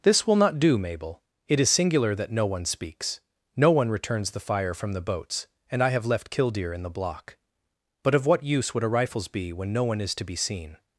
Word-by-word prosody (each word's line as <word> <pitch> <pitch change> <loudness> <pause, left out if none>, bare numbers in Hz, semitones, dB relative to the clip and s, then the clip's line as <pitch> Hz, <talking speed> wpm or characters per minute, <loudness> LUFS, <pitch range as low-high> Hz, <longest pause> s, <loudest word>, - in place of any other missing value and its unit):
"This 205 0 +6
will 215 - +5
not 205 -7 +4
do, 155 -4 +5
Mabel. 85 -3 -8 0.3
It 150 -1 +3
is 140 - +6
singular 155 - +4
that 105 +2 -6
no 110 -1 +1
one 95 -3 -4
speaks; 80 0 -4 0.3
no 150 +5 +7
one 140 -8 +3
returns 105 -2 -3
the 100 - -8
fire 100 -3 -2
from 100 +4 -6
the 95 - -5
boats; 85 - -5 0.2
and 125 -1 +1
I 130 - +4
have 125 -3 -1
left 115 -2 -1
Killdeer 105 -11 -1
in 85 +1 -9
the 90 - -7
block! 90 +1 -8 0.7
But 135 +1 +4
of 145 -1 +2
what 165 0 +4
use 145 -5 -1
would 120 -1 -2
a - - +2
rifles 115 -4 -1
be 90 -1 -7
when 95 +4 -6
no 125 +1 +1
one 110 -3 -1
is 95 -5 -2
to - - -6
be 90 - -10
seen?" 80 -3 -4
110 Hz, 235 wpm, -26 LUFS, 95-135 Hz, 0.7 s, no